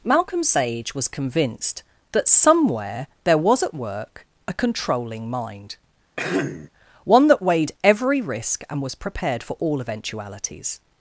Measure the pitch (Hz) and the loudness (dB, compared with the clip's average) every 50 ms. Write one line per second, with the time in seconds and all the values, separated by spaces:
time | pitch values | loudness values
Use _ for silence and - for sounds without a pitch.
0 | _ 214 262 320 370 - 370 349 320 - - 151 127 120 117 117 113 - - 139 | _ 2 2 2 2 0 -4 -2 -2 0 0 0 0 0 -2 -6 -8 -8 -6 -6
1 | 127 - - - 135 131 120 165 147 120 110 - - - - - _ _ _ _ | -6 -6 -4 -4 -4 0 0 0 0 0 -2 -6 -8 -10 -10 -12 _ _ _ _
2 | _ _ - 220 - - - - - 302 330 339 311 214 127 110 101 101 107 120 | _ _ -2 -2 2 2 2 6 6 6 6 6 4 2 2 0 -4 -6 -6 -8
3 | 139 _ _ _ _ 180 165 156 160 196 247 262 381 - - 143 120 107 98 104 | -8 _ _ _ _ 4 4 4 6 4 4 2 0 -4 -4 -6 -6 -6 -6 -6
4 | 110 _ _ - - _ _ _ _ - 180 - - 240 226 - - - 139 123 | -8 _ _ -20 -20 _ _ _ _ -10 -4 -2 -2 -2 -2 -4 -2 -2 -2 -2
5 | 120 113 113 110 113 113 123 123 117 110 104 101 101 101 - _ _ _ _ _ | -2 -6 -8 -10 -8 -6 -6 -6 -6 -8 -10 -14 -16 -18 -20 _ _ _ _ _
6 | _ _ _ - - 82 180 190 151 - - 78 76 - _ _ _ _ _ _ | _ _ _ -8 -6 -2 -2 -2 -2 -4 -8 -12 -16 -18 _ _ _ _ _ _
7 | _ - 202 254 285 302 - - 190 180 175 165 156 - - _ - 196 214 208 | _ 4 6 6 8 6 6 4 4 2 2 2 0 -2 -4 _ 4 4 4 4
8 | 254 262 285 277 226 147 113 113 - - - - - - 151 143 135 131 - _ | 2 0 0 0 -2 -4 -6 -6 -4 -6 -8 -8 -8 -8 -6 -6 -4 -6 -8 _
9 | - 196 - - 190 156 123 117 - - 104 _ 165 160 147 135 120 117 110 107 | -10 -10 -8 -4 -2 -2 -2 -4 -6 -8 -6 _ -2 -2 -2 -2 -4 -6 -8 -8
10 | - - - 107 104 101 98 95 - - - - - - - - _ _ _ _ | -8 -10 -10 -10 -10 -12 -10 -10 -10 -10 -10 -10 -10 -10 -12 -12 _ _ _ _